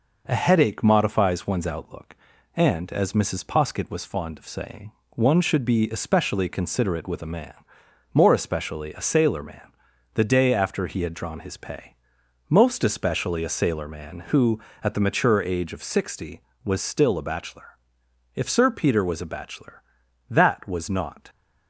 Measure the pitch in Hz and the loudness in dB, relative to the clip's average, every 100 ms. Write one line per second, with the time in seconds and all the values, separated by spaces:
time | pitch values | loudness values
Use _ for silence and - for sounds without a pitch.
0 | _ _ - 120 - 180 120 - 107 107 | _ _ -4 0 4 4 4 4 4 4
1 | 104 - 95 90 - 92 82 78 - - | 4 2 2 0 -2 -2 -2 -6 -10 -18
2 | - - _ _ _ - 165 82 90 104 | -18 -20 _ _ _ 0 2 2 -4 -4
3 | 98 104 101 92 - 156 - - 90 85 | 0 0 0 -4 0 0 0 -2 -6 -8
4 | - 98 82 76 - - - - 107 _ | -6 -6 -6 -10 -12 -10 -10 -12 -16 _
5 | _ - 117 170 - 156 117 117 110 110 | _ 0 4 4 4 0 2 2 2 -2
6 | - 185 - 98 92 - 90 - 104 82 | 0 0 2 -2 -2 -2 -2 0 0 -2
7 | - 82 80 82 73 - _ _ _ _ | -4 -8 -6 -8 -10 -18 _ _ _ _
8 | _ 143 190 117 - 85 - 78 78 - | _ 4 6 4 0 -6 -6 -8 -10 -8
9 | - 160 156 80 73 - - _ _ _ | -2 2 2 0 -8 -16 -20 _ _ _
10 | _ - 107 131 131 110 95 - 90 92 | _ -2 2 4 4 2 0 -2 -4 -4
11 | 85 85 85 78 87 - - 76 - _ | -4 -6 -8 -8 -12 -14 -12 -14 -14 _
12 | _ _ _ _ _ 170 247 - 110 - | _ _ _ _ _ 4 4 4 -2 0
13 | 90 82 95 85 82 - 92 80 76 78 | -4 -2 -2 -2 -4 0 0 0 -6 -12
14 | 73 90 - 143 120 110 - - 104 107 | -14 -14 0 2 4 0 -6 -6 -4 0
15 | 101 - 123 104 87 90 85 80 - - | 0 2 2 2 0 -2 -4 -8 -4 -4
16 | - - 78 82 _ _ 104 95 - - | -4 -12 -12 -14 _ _ -4 -2 -2 2
17 | 139 87 73 82 - - - _ _ _ | 2 2 -4 -8 -10 -18 -20 _ _ _
18 | _ _ _ - 127 - 254 254 147 107 | _ _ _ -8 -2 2 2 2 2 2
19 | 90 80 82 76 78 - - - _ _ | 0 -4 -6 -10 -12 -16 -20 -20 _ _
20 | _ _ _ 117 170 - - 87 82 95 | _ _ _ 2 2 2 -6 -6 -2 -4
21 | 78 - - _ _ _ | -4 -10 -20 _ _ _